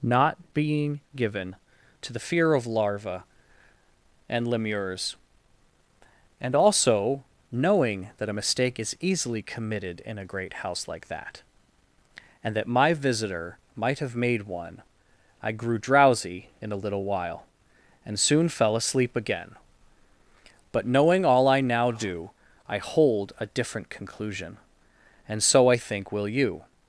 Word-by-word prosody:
Not 125 +5 +4 0.2
being 150 -1 0 0.2
given 100 -7 -4 0.5
to - - -9
the - - -7
fear 165 -2 +3
of 130 -4 0
larvae 105 -4 -2 1.1
and 120 0 -2
lemures, 105 -5 -3 1.3
and 125 - -3
also 140 - +5 0.3
knowing 120 - +2
that 105 - -5
a - - -4
mistake 125 +4 0
is 110 -1 -4
easily 155 - -1
committed 105 -6 -7
in 110 -1 -11
a 100 - -11
great 95 0 -8
house - - -5
like - - -12
that, - - -11 1.0
and 110 0 -5
that 110 - -1
my 130 +7 +4
visitor 110 - -3 0.2
might 135 +5 -1
have 130 -5 -6
made 120 -4 0
one, 85 -3 -10 0.6
I 110 - -3
grew 115 +1 -3
drowsy 125 -7 +4
in 105 -1 -8
a 100 - -5
little 100 -1 -4
while, 95 -3 -5 0.6
and 105 0 -8
soon 150 - +5
fell 115 -8 +2
asleep 125 +1 +1
again. 110 - -4 1.2
But - - -1
knowing 160 +9 +5
all 130 +1 +6
I 135 0 +6
now 120 -2 +2
do, 95 -7 -7 0.4
I - - -2
hold 110 -11 +2
a - - -6
different - - -5
conclusion 105 -3 -10 0.7
and 110 -1 -1
so, 125 +2 +8
I 120 - +6
think, 100 -5 -7
will 105 0 -3
you. 135 +5 -1
115 Hz, 140 wpm, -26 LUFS, 100-130 Hz, 1.3 s, so